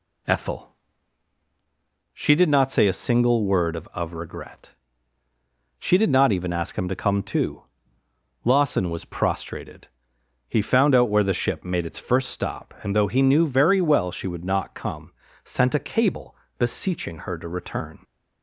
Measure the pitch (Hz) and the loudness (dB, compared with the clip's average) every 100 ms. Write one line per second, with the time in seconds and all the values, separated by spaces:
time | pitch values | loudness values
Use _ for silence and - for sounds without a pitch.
0 | _ _ - 95 - 71 - _ _ _ | _ _ -2 -2 -2 -8 -10 _ _ _
1 | _ _ _ _ _ _ _ _ _ _ | _ _ _ _ _ _ _ _ _ _
2 | _ - - 151 170 143 165 - 104 - | _ -6 0 2 4 4 2 2 2 0
3 | - 120 120 120 101 95 85 80 78 - | 0 2 4 2 2 2 2 -2 -8 -6
4 | 82 82 87 87 73 - - _ _ _ | -6 -6 -8 -8 -12 -16 -20 _ _ _
5 | _ _ _ _ _ _ _ _ - 185 | _ _ _ _ _ _ _ _ 0 2
6 | 202 131 135 95 87 85 82 - 92 95 | 4 4 4 2 0 -2 -2 -2 -4 -2
7 | 104 101 - 160 92 - _ _ _ _ | 0 0 -2 -2 -2 -6 _ _ _ _
8 | _ _ _ _ 113 135 143 120 90 82 | _ _ _ _ 2 2 2 0 -2 -4
9 | - - 98 82 - 78 - - - _ | -8 0 0 0 -8 -10 -10 -16 -20 _
10 | _ _ _ _ _ 113 101 127 147 131 | _ _ _ _ _ -2 2 4 6 4
11 | 120 104 98 92 - 80 87 90 82 - | 4 2 2 0 -2 -4 -2 -2 -2 -8
12 | - 127 127 - 87 - - - 101 104 | -2 0 0 -4 -4 -6 -14 -8 -2 0
13 | 101 120 135 147 165 127 160 196 165 135 | 2 2 4 4 2 2 2 2 2 2
14 | 90 - 95 85 90 98 - - 110 78 | 0 -4 -6 -4 -2 -2 -2 -6 -6 -6
15 | 78 _ _ _ - - 127 143 - - | -12 _ _ _ -10 0 0 0 -2 0
16 | 240 87 - _ _ _ 120 - - 175 | 0 -2 -14 _ _ _ -2 0 -2 -4
17 | - 80 - 85 85 87 - - 78 78 | -6 -8 -8 -8 -6 -6 -6 -8 -8 -14
18 | _ _ _ _ | _ _ _ _